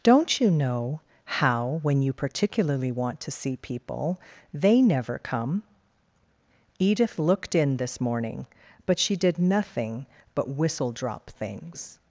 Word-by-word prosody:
Don't 265 +5 +7
you 230 - +6
know 135 -2 0 0.2
how, 130 +2 +1
when 140 -2 +3
you 135 0 +1
particularly 140 - -1
want 125 +3 -3
to - - -8
see 135 -2 -4
people; 130 +8 -5 0.3
they 200 - +5
never 130 - +3
come. 130 - -3 1.2
Edith 210 +2 +2
looked 180 +5 +1
in 145 -6 +3
this 125 0 -5
morning, 115 - -3 0.4
but 185 -2 +3
she 185 +3 +3
did 180 -2 +2
nothing 175 - 0 0.3
but - - -2
whistle 145 -2 -1
drop 120 -1 -7
things. - - -10
145 Hz, 135 wpm, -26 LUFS, 125-185 Hz, 1.2 s, Don't